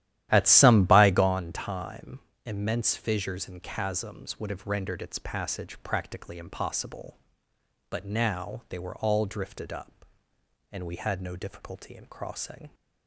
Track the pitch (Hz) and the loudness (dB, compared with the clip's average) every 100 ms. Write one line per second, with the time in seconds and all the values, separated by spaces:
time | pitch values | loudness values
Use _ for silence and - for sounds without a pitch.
0 | _ _ _ 107 - - 131 110 92 101 | _ _ _ 4 6 8 10 10 10 8
1 | 104 95 95 92 85 - - 92 101 104 | 8 6 2 0 -4 -8 -6 -6 -6 -10
2 | - 131 _ _ 117 101 104 120 - - | -14 -16 _ _ -8 -4 0 0 0 -2
3 | - 107 98 90 - 92 - - 98 95 | 0 0 -2 -6 -8 -10 -8 -4 -2 -4
4 | 107 101 - - 101 98 101 101 98 95 | -6 -10 -12 -8 -6 -4 -2 -2 -2 -4
5 | 92 - - 101 87 - 92 - - 98 | -6 -8 -6 -4 -4 -6 -8 -12 -2 -2
6 | - - - 87 87 - 92 - - - | -2 -12 -10 -12 -12 -4 -4 -4 -8 -10
7 | - - _ _ _ _ _ _ _ 90 | -14 -18 _ _ _ _ _ _ _ -8
8 | 95 107 117 90 92 120 _ 90 90 - | -4 0 0 0 -6 -10 _ -8 -6 -2
9 | 107 104 104 104 95 - 85 82 - _ | 0 2 0 -4 -6 -8 -8 -8 -10 _
10 | - _ _ _ _ _ _ 98 87 90 | -20 _ _ _ _ _ _ -8 -6 -4
11 | 110 92 90 90 98 - - 95 - 107 | -4 -4 -4 -6 -8 -10 -12 -12 -12 -18
12 | - - 98 - - - 151 _ _ _ | -18 -10 -8 -8 -10 -12 -16 _ _ _